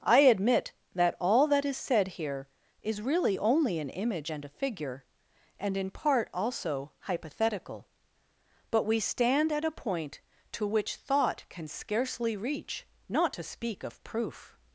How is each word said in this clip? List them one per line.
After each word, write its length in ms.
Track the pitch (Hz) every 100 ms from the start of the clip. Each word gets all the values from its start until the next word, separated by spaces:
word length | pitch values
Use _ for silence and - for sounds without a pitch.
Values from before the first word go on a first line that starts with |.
I 180 | - 247
admit 520 | 285 202 214 233 - _ _
that 200 | 180 175 -
all 240 | 175 233
that 180 | 294 285
is 140 | 285 262
said 300 | - 233 190
here 400 | - 147 139 135 _ _ _
is 220 | 208 208
really 340 | 220 330 330 196
only 400 | 214 302 269 165
an 140 | 147
image 400 | - 233 180 147
and 160 | 151 143
a 40 |
figure, 540 | _ 269 196 143 127 _ _ _ _ _ _
and 160 | 202 190
in 140 | 190
part 380 | - 302 269 -
also 600 | 170 220 - 170 139 143 _
hypothetical; 880 | - 175 156 - 220 208 - 110 - _ _ _ _ _ _ _ _
but 120 | 233
we 180 | 190 226
stand 500 | - - 240 277 311
at 140 | 302 311
a 60 |
point 500 | - 233 170 151 - _ _ _
to 120 | - 208
which 300 | 214 208 -
thought 480 | - 285 226 - -
can 180 | - 156
scarcely 720 | - - 214 254 - 233 208
reach, 500 | 233 269 - - - _ -
not 260 | 233 339
to 100 | -
speak 420 | 156 - 233 202
of 200 | 123 -
proof. 540 | - 220 202 - - _ _